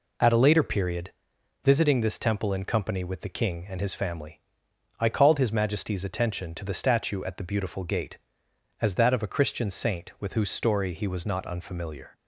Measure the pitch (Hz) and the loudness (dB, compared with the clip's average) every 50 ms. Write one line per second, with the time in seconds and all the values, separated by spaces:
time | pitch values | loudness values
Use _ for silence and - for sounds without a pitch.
0 | _ _ _ _ 120 120 117 117 127 143 156 165 139 - - 104 92 87 87 87 | _ _ _ _ 2 4 6 6 6 6 6 4 2 2 0 0 0 0 -2 -4
1 | 87 - _ _ _ _ _ _ _ _ _ _ _ 131 139 139 165 147 139 123 | -6 -8 _ _ _ _ _ _ _ _ _ _ _ 4 6 6 6 4 4 2
2 | 110 110 - - - 117 110 104 - 101 98 95 95 - - 110 95 - 98 95 | 2 0 0 0 0 0 0 0 0 -2 -2 -2 -2 0 0 0 0 0 -2 -2
3 | 92 87 92 - - 95 _ - 117 98 87 85 87 90 95 87 101 98 - - | -2 -4 -6 -6 -6 -10 _ -2 -2 -2 -2 -4 -8 -8 -4 -4 -2 -2 -2 -2
4 | 101 90 85 82 78 78 - _ _ _ _ _ _ _ _ _ _ _ _ _ | -2 -4 -4 -6 -10 -12 -14 _ _ _ _ _ _ _ _ _ _ _ _ _
5 | 117 117 - - 143 147 160 139 131 107 110 110 107 101 104 - - - 104 92 | 0 0 4 6 6 6 6 4 2 0 2 0 0 0 0 -4 -2 -2 -2 -2
6 | 90 95 - - 120 110 104 - 92 82 82 - 98 95 92 - - 135 120 113 | -2 -4 -2 0 -2 -2 -2 -4 -8 -8 -8 -8 -6 -2 -2 0 2 2 2 2
7 | - - 104 95 - 92 87 - 95 85 101 101 92 90 - 98 92 87 101 90 | 0 -2 -4 -4 -4 -6 -6 -6 -6 -2 -2 -2 -2 -2 -6 -6 -4 -2 -2 -4
8 | 78 71 - - _ _ _ _ _ _ _ _ _ _ _ _ 117 104 90 123 | -4 -6 -12 -20 _ _ _ _ _ _ _ _ _ _ _ _ -2 0 2 2
9 | 117 - 123 113 107 95 - - 131 - - - 120 101 - - - 117 95 85 | 2 2 2 0 -2 -4 0 0 0 0 0 -2 -2 -2 0 0 0 -2 -2 -4
10 | - - - _ 104 98 - 117 104 - - - - 117 107 101 98 92 85 - | -8 -14 -12 _ -8 -4 0 0 0 0 -2 0 0 0 2 2 0 -2 -2 -2
11 | 110 98 92 87 85 104 95 92 - - 87 87 - - 92 85 85 80 78 67 | -4 -2 -2 -2 -2 -2 -2 -2 -4 -4 -6 -6 -6 -6 -6 -6 -6 -6 -8 -10
12 | 67 - _ _ _ | -14 -18 _ _ _